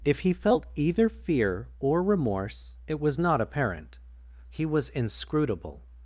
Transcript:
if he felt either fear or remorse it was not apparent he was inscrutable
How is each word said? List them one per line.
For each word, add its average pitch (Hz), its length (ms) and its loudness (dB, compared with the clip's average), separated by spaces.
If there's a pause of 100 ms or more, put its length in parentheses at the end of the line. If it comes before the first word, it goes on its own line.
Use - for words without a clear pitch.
if 143 180 2
he 180 120 2
felt 214 320 2 (100)
either 170 340 2
fear 117 580 0 (120)
or 147 220 2
remorse 123 760 -2 (120)
it 156 120 -4
was 147 200 0
not 165 200 2
apparent 110 600 -4 (500)
he - 160 -4
was 151 240 0
inscrutable 113 960 -2 (220)